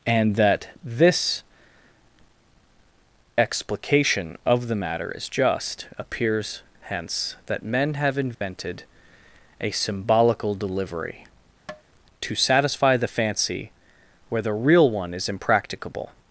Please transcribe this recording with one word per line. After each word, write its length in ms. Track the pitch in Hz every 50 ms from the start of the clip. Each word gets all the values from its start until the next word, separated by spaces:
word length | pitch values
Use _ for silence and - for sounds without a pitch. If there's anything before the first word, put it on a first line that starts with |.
| _
And 300 | - 117 113 110 110 101
that 320 | 110 107 101 95 - - - - - -
this 600 | 123 117 120 160 180 - - - - - - - _ _ _ _ _ _ _ _ _ _ _ _ _ _ _ - _ _ _ _ _ _ _ _ _ _ _ _ _ _ _ _ _ _ _ _ _ _
explication 960 | - 113 - - - - - 104 98 - - 143 147 143 - - 104 87 80 - - _
of 220 | - 123 123 120
the 80 | 117 113
matter 380 | 104 92 82 85 85 87 90 -
is 140 | - - -
just, 560 | - - 131 120 87 - - - - - - - - -
appears 640 | 104 - - - 120 113 110 110 104 - - - - _ _ _ - -
hence, 460 | 101 87 85 85 - - - - - - _
that 160 | - 107 - -
men 320 | 110 117 127 143 151 151
have 220 | 139 147 139 131
invented 680 | 139 135 127 117 _ 104 95 90 - - 90 90 85 - _ _ - _ - - - - - - - - _ _ _
a 100 | - 107
symbolical 840 | - - - - 101 98 98 117 113 113 117 117 113 - - 104 104
delivery, 720 | 98 104 95 92 98 95 82 85 82 85 82 - - - - _ _ _ _ _ _ _ - - - _ _ _ _ _ _ _ _
to 140 | - - 110
satisfy 600 | - - - 131 135 143 139 - - - 135 131
the 100 | 120 120
fancy, 680 | - - - 113 107 101 - - - 92 98 101 - _ _ _ _ _ _ _ _ _ _ _ -
where 120 | 120 113
the 120 | 101 110 107
real 360 | 107 117 143 165 175 156 127
one 220 | 107 101 90 87
is 160 | 87 92 - -
impracticable. 880 | 101 95 - - 113 101 - - - - - 85 - - - - - _ _ _